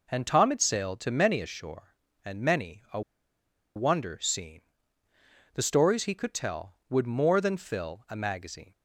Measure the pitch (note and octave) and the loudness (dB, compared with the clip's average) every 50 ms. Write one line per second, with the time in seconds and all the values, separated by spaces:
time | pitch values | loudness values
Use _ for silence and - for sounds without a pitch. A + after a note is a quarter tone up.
0 | _ _ - B2+ B2 - - D#3 G3+ C4 D4 A#3+ - - B2 G#2 F#2+ F#2+ F#2+ - | _ _ -4 -4 -2 4 6 6 6 6 4 0 0 2 2 0 -2 -2 -6 -4
1 | - B2+ A#2+ C3+ F#3 A3+ G3 A#2 D#2+ - - - - D#2+ D#2 - - _ _ _ | -4 -2 2 4 4 2 2 0 -4 -6 -10 -12 -12 -12 -12 -12 -16 _ _ _
2 | _ _ _ _ _ G2+ G2 G2+ A#2 D#3 F3 D#3 G2+ E2+ F#2+ G#2 _ _ - G#2 | _ _ _ _ _ -10 -8 -2 2 2 2 2 -2 -8 -12 -18 _ _ -8 -8
3 | G#2+ _ _ _ _ _ _ _ _ _ _ _ _ _ _ G#2 A2+ C#3+ E3+ E3+ | -8 _ _ _ _ _ _ _ _ _ _ _ _ _ _ -2 0 0 0 0
4 | A#2+ F2+ D2+ - - - - G2+ F2 D#2+ D#2 D#2+ _ _ _ _ _ _ _ _ | -2 -8 -10 -6 -4 -4 -4 -4 -6 -12 -18 -20 _ _ _ _ _ _ _ _
5 | _ _ _ _ _ _ _ - _ _ _ - A#2+ - - C#3+ D3+ F3+ A3 A#3 | _ _ _ _ _ _ _ -20 _ _ _ -2 -2 2 4 6 6 6 4 2
6 | - G#3 F#3+ - - A#3 - - - G#2 E2+ D#2 F2 G2 _ _ _ _ B2+ C3 | -2 -4 -4 -4 -6 -6 -6 -6 -6 -4 -6 -6 -10 -14 _ _ _ _ 0 0
7 | A#2+ A#2+ A#2 B2+ D3 E3 F#3 G3 G3 G3 G3 F3 - - A2+ F#2+ F2 D#2+ E2+ G#2+ | 0 2 0 2 4 4 4 4 2 0 -2 -4 -4 -6 -4 -4 -4 -6 -10 -12
8 | _ - A2 G#2+ G#2 G2+ F#2+ F#2 F2 E2 - - - F#2+ _ _ | _ -10 -8 -4 -4 -4 -4 -4 -8 -12 -14 -14 -16 -20 _ _